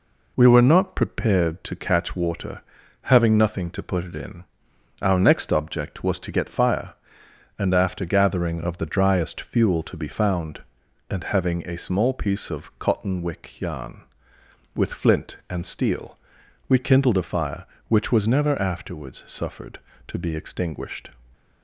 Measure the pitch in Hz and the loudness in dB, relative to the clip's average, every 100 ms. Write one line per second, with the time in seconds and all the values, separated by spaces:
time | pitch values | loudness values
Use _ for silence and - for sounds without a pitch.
0 | _ _ _ - 123 120 123 175 196 - | _ _ _ 6 8 8 8 4 2 -2
1 | 113 - 113 95 82 82 - 87 - 87 | -2 0 2 2 2 -2 -10 -8 0 0
2 | - 90 85 82 85 - _ _ _ _ | 0 -2 -2 -2 -8 -12 _ _ _ _
3 | - 127 113 107 110 - 87 - - 90 | 4 6 6 4 2 0 -6 -6 -4 -4
4 | 87 78 71 87 - _ _ _ _ _ | -4 -8 -10 -12 -18 _ _ _ _ _
5 | 95 92 98 160 - 80 78 82 73 - | 2 4 4 4 2 0 0 -6 -8 -4
6 | 92 87 - 90 80 - 123 90 - - | -4 -4 -2 -2 -2 0 2 0 -6 -18
7 | _ - - _ _ - 95 90 92 - | _ -20 -20 _ _ -4 2 2 2 -2
8 | 90 98 98 90 85 82 82 87 80 - | 0 2 2 0 -2 -2 -4 -4 -4 2
9 | 98 95 82 - - 120 110 85 78 82 | 2 2 0 -6 -4 2 2 2 -2 -8
10 | 76 - 107 90 80 - - _ _ _ | -6 -2 0 0 -4 -10 -18 _ _ _
11 | _ 90 - 98 87 85 82 85 - 92 | _ -6 -2 0 0 -2 -4 -8 -2 0
12 | 123 127 101 98 - 76 - _ - 85 | 0 0 -2 -2 -4 -8 -10 _ -2 -2
13 | 98 92 85 80 - - 90 73 57 101 | -2 -4 -4 -8 -16 -8 -6 -6 -8 -14
14 | - _ _ _ _ _ _ - 95 - | -20 _ _ _ _ _ _ -2 -2 0
15 | 120 90 - - _ 90 85 - 123 85 | -2 -2 -4 -18 _ -8 -6 -4 -4 -4
16 | - - _ _ _ _ _ 131 - 135 | -8 -20 _ _ _ _ _ 0 4 2
17 | 135 95 - 87 73 - - _ _ 107 | 4 0 0 -2 -2 -6 -14 _ _ 0
18 | - 117 104 135 147 143 95 85 - 80 | 2 0 2 0 0 0 -2 -2 -8 -10
19 | 69 64 - - 80 - 57 - _ - | -10 -12 -10 -6 -6 -6 -14 -16 _ -20
20 | - 87 85 78 - - 85 67 67 - | -8 -4 -2 -4 -6 -4 -4 -4 -8 -10
21 | - - - _ _ _ | -14 -20 -20 _ _ _